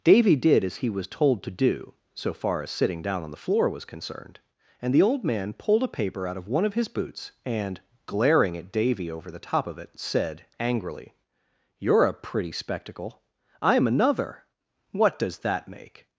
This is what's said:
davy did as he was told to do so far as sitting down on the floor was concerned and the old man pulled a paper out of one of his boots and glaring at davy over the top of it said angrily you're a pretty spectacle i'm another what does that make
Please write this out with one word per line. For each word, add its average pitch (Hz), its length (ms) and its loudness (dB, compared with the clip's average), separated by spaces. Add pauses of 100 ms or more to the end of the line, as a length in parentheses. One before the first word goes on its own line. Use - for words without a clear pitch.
davy 208 320 8
did 131 280 4
as 92 140 -4
he 120 120 -2
was 98 180 -4
told 131 360 2
to 104 80 -6
do 95 420 0 (220)
so - 180 -4
far 85 300 -2
as 76 80 -10
sitting 90 320 -2
down 95 200 -4
on 76 100 -8
the 73 40 -10
floor 185 340 0
was 73 140 -8
concerned - 560 -14 (420)
and 127 120 0
the 151 80 6
old 233 240 2
man 104 260 0
pulled 220 320 0
a 247 60 -4
paper 95 360 -4
out 90 120 -4
of 90 100 -10
one 147 160 0
of 208 100 -2
his 226 140 -2
boots - 440 -6 (120)
and 104 380 -4 (240)
glaring 110 500 2
at 87 160 -12
davy 110 400 0
over 82 180 -10
the 85 100 -12
top - 280 -2
of 80 100 -10
it - 220 -16
said 82 460 -4 (120)
angrily 113 560 -4 (640)
you're 143 280 4
a 92 80 0
pretty 87 380 -4
spectacle - 720 -10 (400)
i'm 190 240 2
another 151 580 0 (480)
what 202 280 0
does 95 200 -2
that 92 280 -2
make - 400 -18 (100)